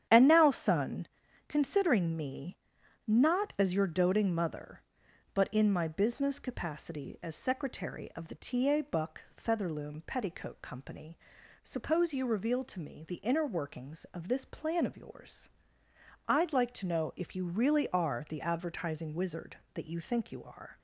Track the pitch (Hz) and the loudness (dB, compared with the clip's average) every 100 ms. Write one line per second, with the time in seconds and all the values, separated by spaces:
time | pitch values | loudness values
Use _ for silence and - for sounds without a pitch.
0 | _ 233 269 330 302 - - 160 131 147 | _ 8 10 8 6 4 2 2 2 -4
1 | 170 _ _ _ _ 294 277 403 370 220 | -8 _ _ _ _ -2 2 2 4 2
2 | 165 165 143 135 165 - _ _ _ _ | 2 -2 -4 -6 -10 -12 _ _ _ _
3 | - 220 302 370 415 - 190 185 196 165 | 2 4 6 4 0 2 2 2 2 4
4 | 180 196 196 165 165 - - - _ _ | 4 4 2 2 0 -4 -14 -18 _ _
5 | _ _ _ - 196 214 214 190 165 156 | _ _ _ 0 2 4 2 2 0 0
6 | 220 - 277 269 - - 165 147 - 156 | 0 2 -2 -2 -8 -6 -6 -6 -10 -8
7 | 139 - 170 156 - 277 262 - 156 127 | -8 -8 -8 -4 -2 -2 -4 -4 -8 -8
8 | - - 165 - - 247 262 302 - 165 | -10 -12 -12 -12 -4 0 2 2 0 -2
9 | 156 - - - - 220 185 151 147 151 | -2 -10 -20 -6 -2 0 0 -4 -6 -10
10 | - - 180 - - - - 131 - - | -6 -4 -4 -6 -12 -12 -12 -12 -10 -12
11 | 156 165 - - - - - 233 - 330 | -14 -18 -20 -20 -20 -20 -8 -8 0 2
12 | 339 262 254 214 220 247 262 190 143 139 | 2 0 0 0 0 -2 -2 -8 -8 -10
13 | 160 180 214 294 294 180 143 - 135 156 | -10 -4 0 2 0 -2 -4 -8 -12 -12
14 | - 180 170 269 - - 311 339 254 - | -12 -10 -2 -2 -2 -6 -2 0 0 -4
15 | - - - - - _ _ _ _ _ | -16 -16 -16 -16 -18 _ _ _ _ _
16 | - - - 269 339 269 247 - 180 165 | -20 -14 2 2 4 2 2 -2 -2 0
17 | 160 - 170 185 175 180 254 302 277 180 | 0 -4 -6 -4 -4 2 4 4 2 0
18 | 160 120 151 151 170 170 175 - 170 156 | 0 -2 -4 -4 -2 -2 -4 -6 -4 -4
19 | 160 151 185 165 - - _ - 156 170 | -4 -4 -4 -4 -10 -16 _ -10 -6 -8
20 | - 240 - 127 127 - - - | -2 -2 -2 -10 -12 -16 -18 -16